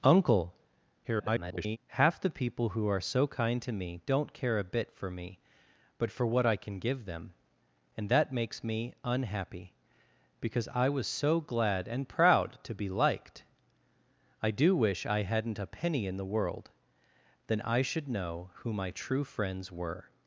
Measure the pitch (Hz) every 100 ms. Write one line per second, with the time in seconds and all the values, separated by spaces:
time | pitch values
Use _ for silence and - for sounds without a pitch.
0 | - 185 180 104 87 _ _ _ _ _
1 | - 113 - 113 90 90 107 110 _ -
2 | 143 - 180 - 120 - 117 101 107 98
3 | - 127 143 - 117 120 120 107 90 87
4 | - 135 147 - 127 110 95 117 104 -
5 | 95 90 90 95 _ _ _ _ _ _
6 | 113 - 120 120 120 107 - 98 113 135
7 | 101 82 95 - _ _ _ _ _ -
8 | 104 127 156 127 117 - 113 110 120 -
9 | 123 127 117 101 92 90 92 _ _ _
10 | _ _ _ _ 113 123 113 123 131 143
11 | 110 - 143 165 151 117 110 95 92 123
12 | 135 - 175 127 90 - - 104 101 95
13 | 143 107 - - _ _ _ _ _ _
14 | _ _ _ _ 110 104 160 180 107 95
15 | - 107 95 110 113 107 95 - 175 151
16 | 98 95 95 107 90 - - _ _ _
17 | _ _ _ _ - 110 - 120 131 165
18 | 143 107 87 85 90 - 120 104 92 -
19 | - 135 143 - 98 95 92 85 85 87
20 | - _